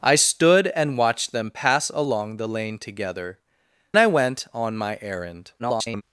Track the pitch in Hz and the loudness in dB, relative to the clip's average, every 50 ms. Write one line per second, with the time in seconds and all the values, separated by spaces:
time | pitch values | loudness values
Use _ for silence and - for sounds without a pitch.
0 | - 123 147 147 - - - _ 160 165 180 190 196 185 - 165 151 147 135 120 | 4 4 4 4 4 0 2 _ 6 6 6 6 4 2 -2 -2 -2 -2 2 2
1 | 117 113 117 - - - - 117 110 107 _ - - 135 131 147 - - - 151 | 2 2 2 -2 -6 -6 -6 -6 -6 -6 _ 0 2 2 2 2 0 -4 -4 -4
2 | 147 139 117 107 104 107 110 107 113 110 110 110 110 110 110 107 - 113 101 104 | -2 0 -2 -2 -4 -6 -8 -8 -6 -6 -4 -4 -6 -6 -8 -10 -14 -14 -10 -8
3 | 101 92 90 92 90 90 92 _ _ _ _ _ _ _ _ _ _ _ - 208 | -6 -6 -6 -8 -10 -10 -12 _ _ _ _ _ _ _ _ _ _ _ 4 4
4 | 233 220 170 147 131 127 131 - - _ - 117 117 113 110 110 107 104 107 - | 6 6 4 4 2 2 0 -4 -10 _ -6 -4 -2 -2 -2 -2 -4 -4 -6 -6
5 | - 101 95 90 87 87 85 87 - - _ _ 117 123 127 85 - 113 113 104 | -8 -8 -6 -6 -8 -10 -12 -16 -20 -20 _ _ -4 -2 -2 -2 -4 -6 -8 -10
6 | - _ | -10 _